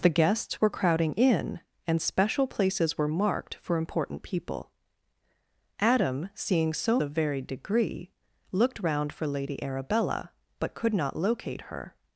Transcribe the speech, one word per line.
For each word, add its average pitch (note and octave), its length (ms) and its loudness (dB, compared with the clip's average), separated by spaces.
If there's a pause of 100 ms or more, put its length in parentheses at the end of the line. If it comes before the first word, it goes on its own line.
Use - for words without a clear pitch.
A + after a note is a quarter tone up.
The F#3 80 6
guests E3+ 500 2
were G#3+ 120 4
crowding E3 420 2
in, A3 460 2 (260)
and E3 160 2
special G#3+ 460 0
places F#3+ 500 0
were D3+ 100 2
marked E3 540 -2
for E3+ 160 -2
important D#3+ 460 -2
people. - 480 -4 (1080)
Adam, F#3+ 540 2
seeing D#3+ 400 0
so A#3 260 0
of D3 120 -2
varied D3 340 -2
degree, F#3+ 640 -4 (400)
looked A3+ 300 0
round D3 320 0
for - 140 -4
Lady C#3 360 -4
Arabella, C3+ 720 -2 (280)
but - 140 -2
could A3+ 180 0
not D#3 240 0
locate F#3 460 -2
her. - 320 -10 (220)